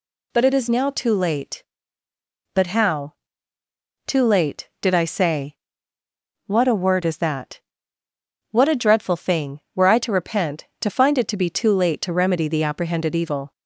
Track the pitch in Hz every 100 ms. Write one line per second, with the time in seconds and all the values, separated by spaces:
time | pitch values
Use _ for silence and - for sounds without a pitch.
0 | _ _ _ 233 262 269 240 233 277 -
1 | 240 202 175 147 - - _ _ _ _
2 | _ _ _ _ _ - 180 208 208 151
3 | 147 _ _ _ _ _ _ _ _ _
4 | - 269 240 202 151 - - _ 185 180
5 | 165 - 180 151 139 _ _ _ _ _
6 | _ _ _ _ - 208 254 214 185 185
7 | 170 - 165 135 - - _ _ _ _
8 | _ _ _ _ _ 220 277 277 214 214
9 | - 170 - 165 143 143 _ - 185 233
10 | - 196 - 214 160 180 _ _ 208 -
11 | 269 277 226 185 180 - 220 190 175 151
12 | - 170 185 175 156 151 156 147 170 170
13 | 156 165 170 143 139 _